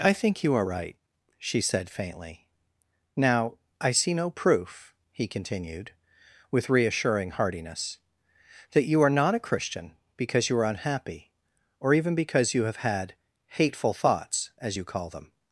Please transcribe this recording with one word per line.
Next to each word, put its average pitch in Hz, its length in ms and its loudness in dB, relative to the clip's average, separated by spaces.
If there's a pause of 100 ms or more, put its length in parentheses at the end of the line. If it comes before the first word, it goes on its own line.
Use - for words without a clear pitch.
"I 196 100 6
think 208 300 0
you 143 120 4
are 104 100 2
right," 90 320 -4 (420)
she - 220 -4
said 95 300 -2
faintly. 87 580 -10 (680)
"Now, 120 400 0 (240)
I 131 100 2
see 175 220 0
no 170 180 -2
proof," - 640 0 (160)
he 117 160 -4
continued, 90 640 -8 (600)
with 127 180 2
reassuring 110 640 0
heartiness, 87 680 -4 (720)
"that 143 140 4
you 156 160 4
are 143 80 8
not 143 260 2
a 233 100 -6
Christian - 520 -6 (180)
because 123 340 0
you 123 80 2
are 113 60 2
unhappy, 107 680 -6 (480)
or 135 120 4
even 160 220 2
because 151 400 2
you 120 80 4
have 110 140 -2
had 98 380 -2 (320)
'hateful 143 460 0
thoughts,' - 680 0
as 104 180 -4
you 95 80 -4
call 87 260 -6
them. 78 220 -16 (200)